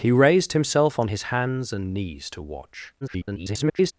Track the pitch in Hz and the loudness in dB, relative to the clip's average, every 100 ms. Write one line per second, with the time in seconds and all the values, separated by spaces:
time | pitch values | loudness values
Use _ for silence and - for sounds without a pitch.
0 | 117 123 139 185 175 156 147 147 151 - | 4 6 8 6 2 0 2 2 2 2
1 | 110 104 - 123 123 131 123 101 95 95 | -2 -4 -4 -2 -2 -4 -4 -6 -4 -4
2 | 92 71 - - 73 71 - - - _ | -6 -10 -14 -12 -12 -12 -14 -18 -20 _
3 | 135 92 - 101 87 104 151 - 185 | -8 -8 -8 -8 -6 0 0 2 0